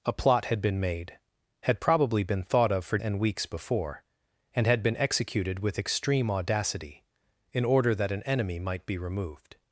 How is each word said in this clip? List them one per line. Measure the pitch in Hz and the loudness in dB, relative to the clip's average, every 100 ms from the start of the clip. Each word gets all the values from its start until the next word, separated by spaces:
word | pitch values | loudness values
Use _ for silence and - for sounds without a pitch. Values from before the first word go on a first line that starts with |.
A | - | -2
plot | - 139 123 | 2 4 4
had | - 113 | 2 0
been | 101 95 | 0 0
made, | 95 85 85 - _ _ _ _ | 0 -2 -8 -16 _ _ _ _
had | - 120 | 0 2
probably | - 165 131 110 | 2 4 4 2
been | 92 98 | 2 -2
thought | 92 127 117 | 2 4 4
of | 95 | 2
for | - 107 | 0 -2
and | 110 101 | -2 0
weeks | 110 - | -2 -2
before, | - 82 - 117 78 71 _ _ _ _ _ | -8 -8 -2 -2 -2 -8 _ _ _ _ _
and | - 113 | 0 2
had | 120 | 4
been | 110 117 | 2 0
executed | 139 - 113 107 92 92 | -2 -2 -2 -2 -2 -2
with | 104 101 | -2 -2
extreme | - - - 139 117 | -4 -4 0 0 0
audacity, | 98 90 107 101 90 76 - _ _ _ _ _ | -2 -2 -2 -2 -6 -10 -16 _ _ _ _ _
in | 131 120 | -2 2
order | 131 120 | 4 4
that | 104 101 | 2 0
an | 101 | -2
enemy | 135 135 98 85 | -2 -2 -2 -2
might | 92 92 - | -4 -4 -4
be | 92 | -4
removed. | 90 95 87 69 _ - _ | -4 -4 -6 -8 _ -20 _